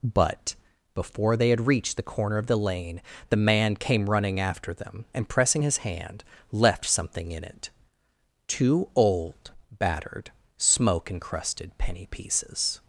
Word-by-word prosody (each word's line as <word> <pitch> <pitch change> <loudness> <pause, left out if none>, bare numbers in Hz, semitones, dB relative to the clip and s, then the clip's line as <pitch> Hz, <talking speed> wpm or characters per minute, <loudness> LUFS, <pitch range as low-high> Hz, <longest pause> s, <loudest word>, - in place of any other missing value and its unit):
But, 105 -9 0 0.4
before 110 +2 -1
they 120 0 +3
had 120 0 +2
reached 135 -7 +2
the - - -4
corner 105 0 -3
of 105 +2 -3
the 120 - +3
lane, 90 -4 -4 0.3
the - - +3
man 105 0 +4
came 105 0 0
running 100 -2 +1
after 95 -3 -4
them, 110 +2 -13
and, 120 -5 -5
pressing 135 +4 +4
his 145 -1 +2
hand, 95 -5 -9 0.3
left - - +3
something 85 0 0
in 80 -1 -10
it - - -13 0.8
two 145 +8 +2
old, 90 -6 +1 0.2
battered, - - -5 0.3
smoke 100 -6 +4
encrusted 90 -3 -7
penny 90 +2 -9
pieces. - - -1
105 Hz, 145 wpm, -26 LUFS, 95-115 Hz, 0.8 s, man